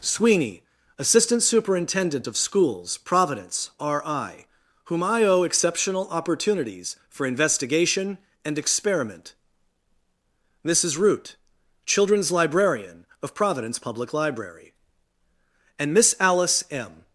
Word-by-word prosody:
Sweeney, 170 - +1 0.3
assistant 230 - +4
superintendent 185 - +1
of 115 -5 -5
schools, 95 - 0
Providence, 180 0 -1
R 145 0 -3
I, 150 -2 -7 0.4
whom 170 +1 -3
I 225 +3 +2
owe 185 -3 +4
exceptional 175 +3 0
opportunities 165 - -3
for 140 - -6
investigation 155 +7 +1 0.3
and 150 0 -5
experiment; 150 - -2 1.3
Missus 165 -1 +2
Root, 210 +2 0 0.5
children's 200 -2 +2
librarian 165 - 0 0.2
of 140 - -9
Providence 130 - -2
Public 120 0 -9
Library, 150 -7 -6 1.1
and 145 +1 -2
Miss 230 +1 +7
Alice 180 -1 +3
M. 105 - -10
170 Hz, 100 wpm, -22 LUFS, 140-195 Hz, 1.3 s, Miss